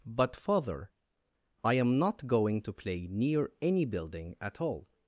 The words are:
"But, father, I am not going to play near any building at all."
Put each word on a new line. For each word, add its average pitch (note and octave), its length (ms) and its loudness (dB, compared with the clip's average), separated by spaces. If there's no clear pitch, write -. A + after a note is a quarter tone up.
"But, A#2+ 300 0
father, A#2 560 -2
I A#2 100 4
am B2+ 240 4
not E3+ 300 0
going G#2+ 340 4
to G#2 120 -8
play F2 360 -6
near C3+ 520 0
any F3 240 2
building E2 560 -6
at - 180 -8
all." B2+ 300 -6